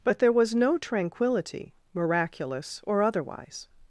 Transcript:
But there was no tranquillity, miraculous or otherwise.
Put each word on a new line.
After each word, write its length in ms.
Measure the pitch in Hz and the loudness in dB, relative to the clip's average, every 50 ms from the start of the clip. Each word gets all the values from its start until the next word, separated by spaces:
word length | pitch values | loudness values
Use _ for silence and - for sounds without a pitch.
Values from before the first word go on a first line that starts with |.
| _ | _
But 160 | 233 - - | 0 2 4
there 120 | 254 240 | 4 4
was 240 | 233 240 233 220 226 | 6 4 2 4 2
no 220 | 233 240 262 339 | 2 2 2 2
tranquillity, 960 | 330 - - 240 208 175 175 - - 240 247 254 196 165 - - - - - _ _ _ _ _ | 0 -2 -2 -2 -2 -2 -2 -2 -2 0 0 0 -2 -2 -6 -10 -12 -12 -14 _ _ _ _ _
miraculous 880 | 180 170 165 170 170 165 165 - - 156 131 131 131 151 - - - - | -4 0 0 2 0 0 -2 -6 -10 -8 -8 -8 -8 -10 -12 -16 -12 -6
or 180 | - 208 202 208 | -2 0 2 2
otherwise. 640 | 220 220 185 139 - - - - - - - - _ _ - - _ | 2 0 -2 -6 -6 -12 -14 -16 -16 -16 -18 -18 _ _ -20 -20 _